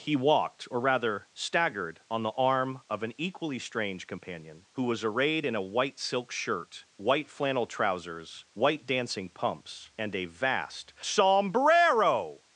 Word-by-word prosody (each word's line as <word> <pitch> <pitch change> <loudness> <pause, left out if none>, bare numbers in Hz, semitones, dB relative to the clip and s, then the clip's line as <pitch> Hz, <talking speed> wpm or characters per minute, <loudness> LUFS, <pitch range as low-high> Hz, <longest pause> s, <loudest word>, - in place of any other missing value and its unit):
He 150 - 0
walked, 145 +3 +2
or 125 - -1
rather 125 -6 +1
staggered, 165 - -1
on 115 0 -3
the 110 - -1
arm 130 +1 +1
of 105 0 -5
an 110 - -4
equally 160 -6 -5
strange 100 -6 -5
companion 80 -2 -13
who 130 - -3
was 115 -3 -2
arrayed 140 +8 +1
in 120 - -1
a - - -1
white 125 +8 -1
silk 125 -1 -4
shirt, - - -5
white 140 +2 +1
flannel 135 -5 -1
trousers, 85 -5 -4
white 150 +2 +1
dancing 125 -8 -2
pumps, - - -6
and 110 -2 -5
a 90 - -3
vast 85 -1 -3
sombrero! 235 - +5
125 Hz, 150 wpm, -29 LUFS, 105-150 Hz, -, sombrero